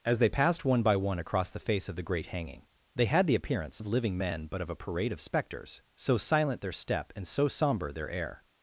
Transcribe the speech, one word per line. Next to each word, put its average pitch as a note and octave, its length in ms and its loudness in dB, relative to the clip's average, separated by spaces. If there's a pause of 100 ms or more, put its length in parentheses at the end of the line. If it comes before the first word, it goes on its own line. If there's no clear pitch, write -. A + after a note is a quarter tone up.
As A#2+ 140 2
they A2 120 6
passed D#3 360 2
one B2+ 160 4
by G#2+ 140 6
one F#2+ 240 0
across F#2 320 0
the - 80 -10
face G#2 280 0
of F2 80 -6
the F2 60 -4
great E2+ 260 -2
hanging, D#2 380 -8 (300)
they B2 100 4
had E3+ 220 4
the C3+ 80 6
appearance F2+ 460 -2
of A2 100 -6
living G#2+ 300 0
men F2 300 -2
but F#2 140 -6
of E2 80 -4
a E2+ 60 -4
parade F#2+ 380 -2
of E2 80 -6
specters, - 600 -4 (140)
so B2+ 220 2
silent D3 440 2
their F#2+ 120 -4
step - 420 -4
and F#2+ 120 -6
so C#3+ 200 2
somber G#2+ 460 0
their D2+ 180 -6
air. E2+ 320 -6 (200)